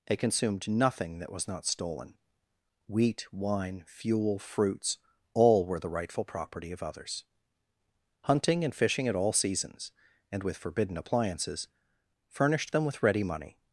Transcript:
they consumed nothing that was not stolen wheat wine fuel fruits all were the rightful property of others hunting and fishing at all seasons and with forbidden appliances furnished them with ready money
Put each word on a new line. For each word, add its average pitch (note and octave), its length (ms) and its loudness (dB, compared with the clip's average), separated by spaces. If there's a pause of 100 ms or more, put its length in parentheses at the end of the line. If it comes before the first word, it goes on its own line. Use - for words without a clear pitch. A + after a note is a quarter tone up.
they G#2 100 2
consumed G#2+ 500 0
nothing G#2+ 520 0
that F2 120 -8
was F#2 160 -6
not F2+ 180 -8
stolen E2 520 -6 (720)
wheat A2+ 440 2
wine F#2+ 560 -4
fuel G#2+ 520 0
fruits - 580 0 (360)
all A2+ 320 8
were F2+ 140 -4
the F2 100 -6
rightful E2+ 360 -4
property E2+ 460 -8
of F2 120 -8
others - 400 -10 (1000)
hunting E3 400 2
and C#3 120 -2
fishing B2+ 320 2
at A2 80 0
all G2 160 2
seasons - 600 -2 (380)
and G2 120 -4
with F#2+ 160 -2
forbidden F#2 400 -2
appliances F2+ 720 -2 (600)
furnished C#3+ 440 0
them D#3 140 2
with C#3+ 180 -2
ready G#2 200 4
money D#2+ 360 -6 (140)